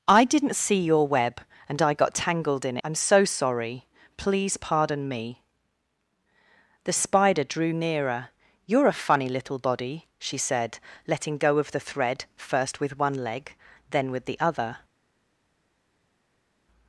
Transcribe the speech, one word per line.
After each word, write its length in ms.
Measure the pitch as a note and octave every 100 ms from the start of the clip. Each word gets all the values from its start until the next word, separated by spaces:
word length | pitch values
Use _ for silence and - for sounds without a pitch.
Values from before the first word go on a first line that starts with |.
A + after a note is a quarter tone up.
| -
"I 180 | G#3
didn't 300 | B3+ D4+ C#4
see 260 | G3+ - G3+
your 260 | E3 D#3 C#3+
web 340 | C#3 A#2+ - - - -
and 100 | C#3+
I 120 | D3+
got 220 | D3+ -
tangled 500 | - - E3+ D#3 C3+
in. 120 | C3 B2
I'm 120 | D#3
so 300 | D#3 - G3+
sorry. 640 | G3 - C3 A#2+ A2+ B2+ _ _ - -
Please 400 | G3+ G3 G3 -
pardon 520 | - D#3 D#3 C#3+ C#3
me." 340 | B2 A2+ B2+ _ _ _ _ _ _ _ _ _ _ _ _ _ _
The 80 | -
spider 520 | F3+ - G3 G3 D#3+
drew 300 | C3+ D#3+ E3
nearer. 560 | E3 E3 D#3 C#3 A#2+ B2 _ _ _
"You're 240 | - A#3+ C4
a 100 | -
funny 300 | - C#3+ B2+
little 300 | C3 - C3+
body," 500 | B2+ B2 B2 D#3+ _ _
she 200 | - C#3
said, 400 | - B2+ A2+ - - - -
letting 300 | D#3 D#3 D3
go 220 | D#3 D3
of 120 | C#3+
the 100 | C#3+
thread 440 | - C#3+ B2 B2+ -
first 460 | _ - C#3 C3 -
with 160 | C#3+ C#3
one 260 | C#3+ C#3
leg, 320 | A#2+ A#2+ - - - - _
then 200 | D3 C3
with 140 | B2+
the 160 | - G2
other. 380 | - - A2+ B2+ _ _ _ _ _ _ _ _ _ _ _ _ _ _ _ _ _ _ _ _